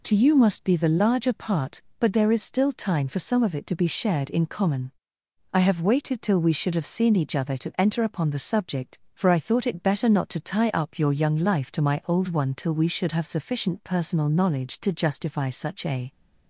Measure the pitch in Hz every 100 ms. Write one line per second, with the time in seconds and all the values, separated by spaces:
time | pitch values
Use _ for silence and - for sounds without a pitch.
0 | - 202 262 302 220 - - 170 160 165
1 | 214 247 254 226 - 180 135 - - _
2 | 226 220 214 226 - - 277 269 - 160
3 | 135 190 - 247 226 151 - 170 175 -
4 | 220 156 135 165 165 - 185 135 127 _
5 | _ _ _ _ _ 190 185 175 170 269
6 | - 247 - 185 165 156 185 165 156 -
7 | 233 202 151 143 135 135 170 - 202 240
8 | 220 - 156 143 - 214 185 135 127 -
9 | - - 185 170 - 240 240 170 190 202
10 | 233 202 170 165 - 202 233 170 151 -
11 | 147 143 151 156 185 175 127 - 147 147
12 | - 175 180 165 135 135 170 156 170 -
13 | 170 160 160 160 - 247 - 175 - 180
14 | 160 165 147 156 185 139 131 - 202 165
15 | 156 - 160 - 135 - 151 - 165 131
16 | 127 _ _ _